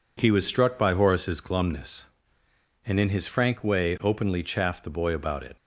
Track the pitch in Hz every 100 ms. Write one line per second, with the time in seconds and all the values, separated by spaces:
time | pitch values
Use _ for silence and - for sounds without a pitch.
0 | _ - 117 101 - - 123 - 104 90
1 | 101 92 - 82 - 92 90 71 - -
2 | - _ _ _ _ _ _ _ - 98
3 | 101 98 - - 123 120 107 95 85 87
4 | 101 107 104 90 82 - 90 90 - 80
5 | 85 80 78 71 64 -